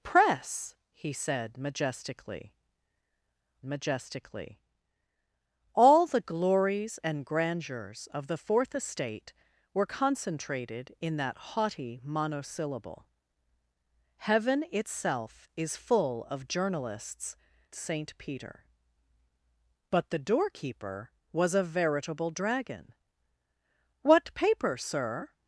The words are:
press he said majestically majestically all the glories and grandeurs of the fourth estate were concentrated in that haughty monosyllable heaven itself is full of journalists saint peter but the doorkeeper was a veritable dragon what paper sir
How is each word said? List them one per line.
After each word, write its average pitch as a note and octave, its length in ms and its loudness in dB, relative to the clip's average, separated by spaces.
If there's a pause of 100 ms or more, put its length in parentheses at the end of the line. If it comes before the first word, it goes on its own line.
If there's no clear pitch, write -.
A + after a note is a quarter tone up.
press - 720 4 (160)
he D3 220 -6
said A#2+ 440 -4
majestically C3 960 -6 (1080)
majestically C3 960 -6 (1120)
all D4 320 10
the B3+ 160 0
glories F#3+ 760 0
and D3+ 260 -2
grandeurs C#3+ 880 -4
of C#3+ 140 -6
the E3 100 -2
fourth A#3+ 380 0
estate - 580 -6 (400)
were G3 140 2
concentrated C#3 1120 -4
in D#3+ 160 -2
that C3+ 180 -2
haughty C#3 680 -4
monosyllable D3 1040 -4 (1080)
heaven A#3 540 2
itself - 840 -4
is D#3+ 200 -4
full C3 500 2
of C3+ 220 -8
journalists D#3 880 -4 (380)
saint D#3 460 -6
peter - 460 -12 (1200)
but F3 200 2
the E3 100 -2
doorkeeper C3 920 -2 (200)
was E3+ 240 2
a F#3+ 80 4
veritable E3 680 0
dragon F#3+ 640 -6 (1080)
what D#4+ 320 6
paper D4 420 2
sir C3+ 540 -4 (180)